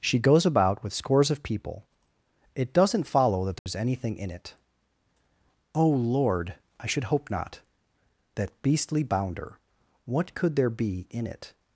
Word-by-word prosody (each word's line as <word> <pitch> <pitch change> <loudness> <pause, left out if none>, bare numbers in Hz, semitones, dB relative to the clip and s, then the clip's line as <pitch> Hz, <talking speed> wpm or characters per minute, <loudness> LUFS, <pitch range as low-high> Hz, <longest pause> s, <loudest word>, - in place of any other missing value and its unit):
She 125 - +3
goes 140 +8 +6
about 100 - +3
with 105 -2 -6
scores 140 0 +4
of 145 -2 -2
people. 110 -2 -7 0.7
It 130 -1 -3
doesn't 190 +2 +5
follow 125 -10 +2
that 95 -2 -4
there's 90 0 -8
anything 115 0 -3
in 100 -2 -8
it." 85 0 -14 1.2
"Oh, 160 0 +5
Lord, 120 - 0 0.2
I - - -9
should - - -1
hope - - 0
not! - - -6 0.7
That - - -6
beastly 150 +2 +1
bounder. 95 - -4 0.5
What 160 +9 -2
could 170 -4 -1
there 130 -4 +3
be 100 -5 -4
in 115 -1 -5
it?" - - -14
125 Hz, 155 wpm, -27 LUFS, 100-145 Hz, 1.2 s, goes